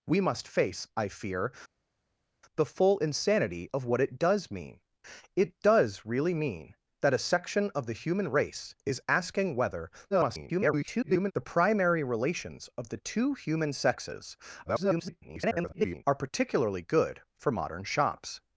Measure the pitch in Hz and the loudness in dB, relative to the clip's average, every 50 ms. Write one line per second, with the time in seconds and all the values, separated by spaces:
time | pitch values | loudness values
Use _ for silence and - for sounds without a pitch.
0 | _ - 151 196 190 160 120 - - - - 185 143 98 85 - - - _ 113 | _ 2 2 4 4 2 0 0 -8 -2 0 2 2 2 0 -8 -12 -6 _ -2
1 | 110 98 - - - 98 92 90 98 127 - - - _ _ _ _ _ _ _ | -2 -2 -4 -8 -6 -4 -2 -2 -2 -2 -4 -10 -20 _ _ _ _ _ _ _
2 | _ _ _ _ _ _ _ _ _ _ _ - 151 - - - 185 190 202 - | _ _ _ _ _ _ _ _ _ _ _ -2 -2 -2 2 4 4 4 6 4
3 | 156 156 139 - - 202 208 208 139 98 87 85 87 - - 143 127 120 120 117 | 2 -2 -2 0 2 2 2 2 2 0 -2 -6 -6 -4 -4 -4 0 0 2 2
4 | 139 - 131 - 165 175 202 208 165 - 101 92 78 67 57 _ _ _ _ _ | 2 0 0 0 2 2 2 2 -2 -6 -8 -8 -8 -10 -14 _ _ _ _ _
5 | _ - - - - _ _ 175 208 - _ _ - 202 226 220 147 107 101 - | _ -20 -20 -20 -20 _ _ 0 0 0 _ _ 4 6 6 6 6 4 0 -8
6 | - 107 117 131 151 180 180 156 156 135 95 80 73 - - _ _ _ _ _ | -6 -4 -2 0 0 0 0 0 -2 -2 -4 -6 -10 -16 -20 _ _ _ _ _
7 | - 143 131 117 - - 180 175 175 - - 208 202 202 - 143 127 113 113 - | 2 2 2 2 2 0 0 0 0 0 0 0 0 0 -2 -4 -4 -4 -8 -4
8 | - 156 175 202 202 139 110 147 110 78 - - - - - _ _ 139 135 - | -2 -2 -2 0 -2 2 2 2 0 0 -4 -14 -14 -16 -18 _ _ -4 -4 -4
9 | _ - 139 170 175 - - 202 196 185 135 113 123 101 - 85 82 - - - | _ 0 0 0 0 -2 -2 -2 -2 0 0 0 0 0 -2 -6 -10 -10 -14 -20
10 | - _ 196 185 147 123 101 78 73 - 165 180 208 - - 147 147 - - 226 | -6 _ 2 2 2 2 -2 -6 -8 -4 -2 0 2 2 2 0 -2 -2 -4 -4
11 | 254 147 190 175 196 196 - - - - - 175 175 202 220 202 185 175 170 160 | 0 2 0 0 0 0 -4 -4 -6 0 2 4 4 4 4 4 4 2 2 2
12 | 147 123 120 107 120 156 175 - - 90 73 - - - _ - 120 - 117 107 | 0 -2 0 0 0 0 0 -2 -6 -10 -12 -12 -16 -14 _ -12 -8 -8 -8 -8
13 | _ - - 214 247 285 277 - - 151 156 160 160 147 135 - - 131 123 - | _ -4 -2 0 0 0 -2 -4 -4 -4 0 0 0 -2 -2 2 2 2 2 2
14 | - - - - - - - _ - - - - - - - - 175 202 185 165 | -8 -10 -12 -12 -12 -16 -18 _ -18 -18 -18 -14 -4 -2 -2 0 2 2 0 0
15 | - - - _ - - 78 - - 208 - 170 175 - - 165 214 - 85 - | -2 -8 -14 _ -18 -16 -10 -2 -2 0 0 0 -2 -2 -2 -2 -2 -2 -2 -2
16 | - 139 139 - 143 - - - 269 - - 170 120 104 98 90 85 - - 160 | 0 0 0 0 -2 -6 -2 -2 -2 2 2 2 2 2 0 -2 -2 2 2 4
17 | 104 69 65 - - _ _ _ - 151 120 92 76 - 80 90 98 - - 151 | 4 2 -2 -10 -18 _ _ _ -2 0 0 0 -2 -4 -6 -8 -6 -4 0 0
18 | 147 110 - - - - - - _ _ _ | 0 0 0 -6 -12 -14 -14 -14 _ _ _